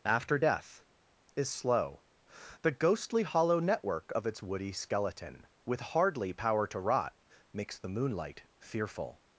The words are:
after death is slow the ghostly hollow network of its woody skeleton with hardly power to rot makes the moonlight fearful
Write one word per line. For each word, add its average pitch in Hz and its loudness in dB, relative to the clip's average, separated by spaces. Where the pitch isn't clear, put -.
after 120 2
death 135 0
is 143 -2
slow 98 0
the 160 2
ghostly 220 2
hollow 170 4
network 98 0
of 107 0
its 110 -4
woody 95 -4
skeleton 95 -4
with 120 -2
hardly 143 2
power 107 2
to 104 -6
rot 101 0
makes 101 -8
the 92 -10
moonlight 98 -4
fearful 92 -6